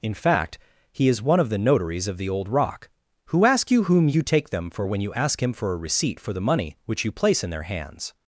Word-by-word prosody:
"In 110 -1 -4
fact, - - +1 0.3
he 135 - +1
is 125 -5 +2
one 160 +9 +4
of 165 - +1
the 105 - -2
notaries 90 - +1
of 100 -3 -5
the 95 0 -6
'old 95 0 -4
rock,' 140 +4 -1 0.4
who 175 +7 +3
ask 260 +2 +4
you 245 -3 +5
whom 175 -4 +4
you 160 +3 +2
take 155 -2 +1
them 85 0 -5
for 100 +3 -5
when 100 0 -3
you 100 0 -5
ask 150 -2 -1
him 125 0 0
for 105 -4 -4
a - - -5
receipt 80 -2 -1
for - - -7
the - - -6
money - - -1
which 110 0 -3
you 110 - -2
place 210 - +1
in - - -5
their 80 -2 -7
hands." - - -8
110 Hz, 260 wpm, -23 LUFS, 95-155 Hz, 0.4 s, you